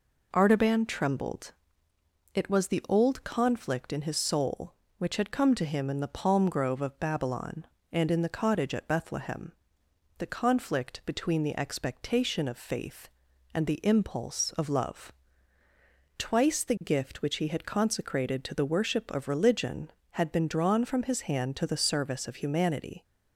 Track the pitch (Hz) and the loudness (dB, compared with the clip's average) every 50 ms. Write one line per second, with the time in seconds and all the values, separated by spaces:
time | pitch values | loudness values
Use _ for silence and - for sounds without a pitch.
0 | _ _ _ _ _ _ - 180 190 202 220 214 226 220 226 226 226 - - - | _ _ _ _ _ _ 4 6 8 8 8 6 6 4 4 2 0 -2 -2 -2
1 | - 139 139 120 - - - - - - _ _ _ _ _ _ _ _ _ _ | 0 0 0 -2 -4 -6 -6 -8 -12 -18 _ _ _ _ _ _ _ _ _ _
2 | _ _ _ _ _ _ _ 190 - - 196 196 185 - 196 - - - 196 208 | _ _ _ _ _ _ _ -4 -2 2 2 0 2 2 -2 -4 0 2 4 4
3 | 233 262 262 - _ - - 240 240 247 247 - - - 131 127 - - 151 151 | 6 4 2 -2 _ -6 -2 0 2 2 2 0 -2 -4 -4 -4 -2 -4 -6 -4
4 | 143 170 151 - - - 170 147 139 - - - - 175 _ _ _ _ _ _ | -4 -4 -4 -2 -2 0 0 0 0 0 -2 -6 -10 -14 _ _ _ _ _ _
5 | 180 170 - - 208 - - - 277 269 247 - 170 143 156 143 135 135 139 143 | -4 -2 0 -2 -2 -2 0 2 4 4 4 4 0 -2 -2 -2 -2 -2 -2 -2
6 | 139 139 - - - 185 196 196 190 185 - 147 135 131 131 131 143 131 - _ | -4 -4 -6 -2 2 4 4 4 4 2 2 0 0 0 0 -2 -4 -6 -4 _
7 | 175 156 156 147 139 127 123 - - - - 156 160 _ _ _ _ _ - 165 | -2 -2 -2 0 -2 -2 -2 -4 -6 -8 -10 -12 -14 _ _ _ _ _ 0 0
8 | 165 156 170 165 170 165 - - - 220 220 196 139 127 - - - - 151 165 | 2 4 2 2 2 -2 -2 0 2 2 2 2 0 -2 -4 -8 -2 0 -2 -2
9 | - - - 135 127 - - - - - _ _ _ _ _ _ _ _ _ _ | -2 -4 -8 -8 -6 -6 -8 -8 -10 -14 _ _ _ _ _ _ _ _ _ _
10 | _ _ _ _ 170 - - - - 240 254 247 - - 151 135 123 - - - | _ _ _ _ -8 -8 -6 0 2 2 2 2 0 -2 -2 -2 -2 -4 -12 -10
11 | _ - - - - 185 165 160 151 147 - - 143 - - - - 135 - _ | _ -8 -8 -4 -2 0 0 2 0 0 -2 -4 -6 -6 -6 -6 -6 -6 -6 _
12 | - - 240 247 247 - - - 151 131 120 - - - 131 120 - - - - | -6 -2 0 0 0 0 -2 -2 -2 -2 -4 -8 -6 -6 -6 -6 -6 -10 -14 -18
13 | - - _ _ _ _ _ _ _ _ - 165 160 151 151 - - 202 220 220 | -20 -20 _ _ _ _ _ _ _ _ -4 -2 0 0 -2 0 2 4 4 4
14 | 190 - - 123 123 135 - - - - - - 151 143 143 131 117 - - - | 2 0 -4 -6 -8 -6 -2 -2 -2 -2 0 -2 0 2 2 0 0 -2 -6 -12
15 | - - - _ _ _ _ _ _ _ _ _ _ _ _ _ _ _ _ _ | -18 -20 -20 _ _ _ _ _ _ _ _ _ _ _ _ _ _ _ _ _
16 | _ _ _ - - - - 226 262 311 - - - - 240 196 170 - 156 139 | _ _ _ -12 -6 0 2 4 4 4 2 0 0 0 -2 -2 2 0 0 0
17 | 135 - - - - 147 - - 156 156 160 160 - - - 202 220 220 - - | 0 -4 -6 -4 -2 -2 -2 -2 -2 -2 -2 -4 -6 -2 0 2 2 2 0 -4
18 | - - - 139 131 123 131 135 - - 151 156 143 139 160 185 220 - - 220 | -6 -4 -2 -2 0 0 -2 -4 -4 -4 -2 -2 0 2 2 0 0 0 -2 -2
19 | - - - 139 131 - 143 147 190 240 226 - - 123 - - 151 - _ _ | -4 -4 -6 -6 -4 -2 0 4 6 6 6 4 -2 -6 -6 -8 -10 -12 _ _
20 | _ _ - - 170 156 - 170 160 156 - 165 165 185 208 226 240 - - 254 | _ _ -2 -2 -2 0 2 0 0 2 0 2 2 4 4 2 2 0 -2 -2
21 | 240 - 254 - - - 147 131 123 131 139 - 160 151 156 147 - - - 147 | 0 0 -2 -2 -2 -2 -2 0 0 -2 -2 -2 -2 -2 0 -2 0 0 0 0
22 | 139 123 127 - - - 127 - - 143 143 165 180 175 151 - - - - - | -2 -2 -4 -6 -6 -10 -8 -6 -4 -2 2 2 2 2 2 -2 -6 -10 -14 -14
23 | _ _ _ _ _ _ _ | _ _ _ _ _ _ _